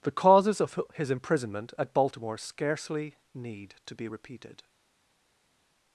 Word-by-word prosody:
The 145 Hz, -, -2 dB
causes 195 Hz, +4 st, +7 dB
of -, -, -2 dB, 0.2 s
his 155 Hz, -4 st, -4 dB
imprisonment 120 Hz, -5 st, -3 dB
at 145 Hz, -4 st, -4 dB
Baltimore 115 Hz, -5 st, 0 dB
scarcely 150 Hz, +1 st, -5 dB, 0.2 s
need 110 Hz, -6 st, -13 dB
to -, -, -13 dB
be 115 Hz, -, -10 dB
repeated. 110 Hz, -1 st, -15 dB
135 Hz, 120 wpm, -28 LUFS, 115-155 Hz, 0.2 s, causes